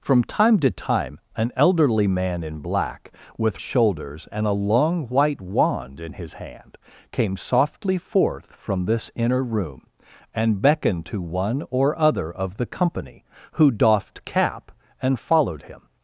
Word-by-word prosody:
From 125 Hz, -3 st, +4 dB
time 215 Hz, -, +4 dB
to 135 Hz, -4 st, +4 dB
time 75 Hz, -3 st, -3 dB, 0.2 s
an 115 Hz, +2 st, -1 dB
elderly 145 Hz, -, +4 dB
man 90 Hz, -2 st, -1 dB
in 80 Hz, 0 st, -7 dB
black 75 Hz, -, -4 dB, 0.2 s
with 110 Hz, -2 st, -1 dB
shoulders 80 Hz, -, -1 dB
and 105 Hz, +1 st, -2 dB
a 100 Hz, -1 st, +1 dB
long 145 Hz, -, +2 dB
white 140 Hz, +4 st, +1 dB
wand 75 Hz, -7 st, -1 dB
in 80 Hz, -2 st, -9 dB
his -, -, -10 dB
hand -, -, -14 dB, 0.3 s
came 95 Hz, -4 st, 0 dB
softly 185 Hz, -, 0 dB
forth -, -, 0 dB
from 90 Hz, -2 st, -4 dB
this 115 Hz, 0 st, -1 dB
inner 125 Hz, +2 st, +1 dB
room, 105 Hz, -, -4 dB, 0.5 s
and 110 Hz, -3 st, 0 dB
beckoned 140 Hz, -, +3 dB
to 100 Hz, +2 st, -5 dB
one 95 Hz, -, -2 dB
or 135 Hz, +4 st, +2 dB
other 155 Hz, -, +2 dB
of 95 Hz, +1 st, -5 dB
the 120 Hz, -, -2 dB
company, 175 Hz, -2 st, -4 dB, 0.3 s
who 150 Hz, -3 st, +6 dB
doffed 110 Hz, -2 st, +1 dB
cap -, -, -1 dB, 0.3 s
and 130 Hz, -1 st, +1 dB
followed 140 Hz, -, +1 dB
him. -, -, -19 dB
110 Hz, 155 wpm, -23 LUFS, 90-140 Hz, 0.5 s, who